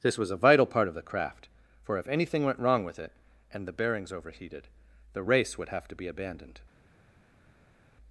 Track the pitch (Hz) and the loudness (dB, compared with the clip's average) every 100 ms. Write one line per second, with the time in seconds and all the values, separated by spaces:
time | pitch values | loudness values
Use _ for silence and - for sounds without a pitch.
0 | 127 117 98 95 123 147 123 120 98 80 | 2 0 -2 4 8 8 6 4 0 -2
1 | - 98 76 - - - _ _ - 98 | -6 -4 -4 -8 -20 -20 _ _ -6 -4
2 | - 151 170 156 139 127 123 123 90 80 | -2 -2 0 0 0 2 2 2 0 -10
3 | 80 _ _ _ _ 101 92 87 117 110 | -14 _ _ _ _ -10 -10 -4 -2 -2
4 | 87 92 80 - 85 73 - - - - | -6 -12 -12 -16 -14 -14 -18 -20 -20 -20
5 | - 98 95 127 113 - 85 92 - - | -12 -6 2 2 2 -6 -8 -8 -10 -10
6 | 90 80 95 78 69 - - _ _ _ | -10 -8 -8 -8 -16 -20 -20 _ _ _
7 | _ _ _ _ _ _ _ _ _ _ | _ _ _ _ _ _ _ _ _ _
8 | - | -20